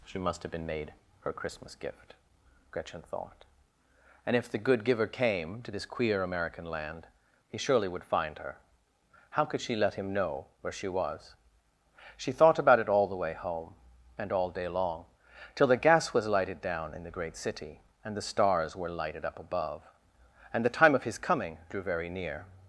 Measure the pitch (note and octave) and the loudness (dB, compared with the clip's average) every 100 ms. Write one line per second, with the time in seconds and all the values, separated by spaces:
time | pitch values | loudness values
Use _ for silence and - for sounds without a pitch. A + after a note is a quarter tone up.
0 | - G2 F2+ E2+ D#2+ E2 D#2+ D#2 D2+ - | -10 -2 -2 -2 -8 -6 -6 -6 -8 -14
1 | _ _ - - E2+ - - - C#2 - | _ _ -8 -6 -8 -10 -18 -10 -12 -12
2 | - - _ _ _ _ _ E2+ - E2+ | -20 -20 _ _ _ _ _ -10 -10 -14
3 | - - - - - _ _ _ _ _ | -10 -10 -10 -16 -20 _ _ _ _ _
4 | _ _ - A#2+ - A2+ A2+ B2 G#2+ A2+ | _ _ 0 0 0 -4 2 2 4 2
5 | G#2+ - B2 F#2+ D#2+ A2 A#2+ G2+ - - | 0 0 0 0 -4 -10 -8 -10 -10 -2
6 | A#2 G2 F#2 F2+ E2 - E2+ D#2+ D2+ E2 | 2 2 0 -2 -4 -6 -8 -6 -8 -10
7 | - _ _ _ _ - - B2+ F#2+ F2 | -16 _ _ _ _ -6 2 2 2 -4
8 | - F#2+ D#2+ D2 D2+ - _ _ _ _ | -2 -2 -2 -8 -12 -14 _ _ _ _
9 | _ - _ - D3+ C#3 - A2 G2+ - | _ -20 _ -4 -2 -4 -4 0 0 0
10 | G2 G2 F2 C#2 - _ F2+ - G2 F2+ | -4 -2 -2 -4 -12 _ -10 -6 -4 -2
11 | D#2 D#2 - - _ _ _ _ _ - | -2 -6 -14 -20 _ _ _ _ _ -20
12 | - - - B2 D#3+ D#3 C#3 A#2+ G#2+ G2+ | -20 -8 -8 6 6 8 8 8 8 4
13 | G2 F#2+ D#2+ D#2+ F#2 E2 E2+ F#2 - - | 4 -2 -4 -4 -6 -6 -10 -18 -20 -20
14 | - - G2+ G2 F2+ F2+ F2+ F2 F#2 E2 | -18 -10 -2 -2 -2 -4 -4 -2 -2 -4
15 | E2+ _ _ - - - C#3 B2 D3+ E3 | -12 _ _ -20 -16 2 4 6 8 6
16 | - B2 G#2+ G2+ F#2 E2+ F#2+ E2 D#2+ E2 | 6 0 2 0 0 -4 -4 -4 -6 -10
17 | E2+ F2+ E2 - A#2 - D2+ D#2 _ _ | -10 -6 -8 -6 -8 -8 -12 -16 _ _
18 | A2 G#2 - - G2+ F2 D#2 F#2+ E2+ E2+ | -8 -6 -4 2 4 4 0 -4 -6 -4
19 | D#2 D#2 D2+ - E2 F2+ D#2 D#2 - _ | -6 -4 -8 -8 -6 -4 -4 -8 -14 _
20 | _ _ - _ - A#2 A#2+ - D#3+ C3 | _ _ -20 _ -6 0 0 8 8 8
21 | A#2+ - - E3 F2 E2 - G#2 F#2 E2+ | 0 -6 -2 0 -2 -10 -10 -8 -4 -4
22 | E2+ F#2 E2+ D2 - - | -4 -6 -6 -8 -14 -20